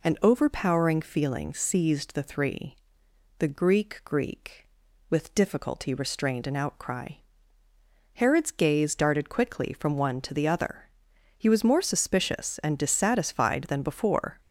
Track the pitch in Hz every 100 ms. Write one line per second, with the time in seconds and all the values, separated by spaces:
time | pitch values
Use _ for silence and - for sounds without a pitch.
0 | 170 156 202 247 294 - 185 170 165 160
1 | - 165 147 120 76 - - 190 160 147
2 | - - 143 - 139 - 147 _ _ _
3 | _ _ _ _ 156 135 180 202 208 -
4 | - 147 - - - - _ _ _ _
5 | _ 165 - - 196 - - 127 - 127
6 | 135 - 139 123 135 139 143 - - 123
7 | 127 147 _ _ _ _ _ _ _ _
8 | _ - 240 320 311 - 160 147 151 -
9 | 151 147 147 - 247 - - - 151 143
10 | 139 127 - 147 151 175 - - - _
11 | _ _ _ _ 220 220 226 311 381 185
12 | - 190 - - - - 151 147 147 -
13 | 208 254 254 - 117 - 139 143 143 -
14 | 214 175 - - _